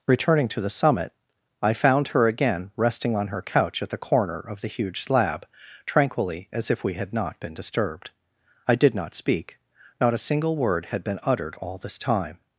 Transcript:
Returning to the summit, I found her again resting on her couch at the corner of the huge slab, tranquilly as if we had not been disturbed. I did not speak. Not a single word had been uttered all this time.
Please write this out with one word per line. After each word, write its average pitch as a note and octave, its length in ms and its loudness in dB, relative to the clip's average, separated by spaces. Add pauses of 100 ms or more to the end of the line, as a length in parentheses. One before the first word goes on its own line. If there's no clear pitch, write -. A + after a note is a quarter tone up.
Returning C3+ 420 4
to - 120 -4
the G2 80 -2
summit, A2+ 440 2 (480)
I G#2+ 120 2
found C#3 360 2
her A#2+ 180 4
again A2 480 0
resting A#2 400 0
on G2+ 120 0
her F#2+ 140 -4
couch G2+ 420 0
at G2 80 -8
the G#2+ 60 -6
corner F#2 420 0
of G2+ 220 -10
the A2+ 60 -6
huge G2 360 -4
slab, G#2 420 0 (400)
tranquilly F#2+ 680 0
as - 200 -2
if A#2 120 0
we F#2 120 -2
had G2+ 180 -6
not G2 260 -4
been E2 140 -8
disturbed. E2+ 560 -4 (580)
I A#2+ 80 6
did B2 180 6
not F2+ 220 -6
speak. - 420 -4 (420)
Not A#2+ 140 4
a A2+ 60 -2
single D#3 360 0
word G2 320 0
had F#2+ 160 -4
been G2+ 200 -4
uttered G2+ 380 -2
all F#2 160 -8
this - 200 -8
time. F2+ 420 -2 (200)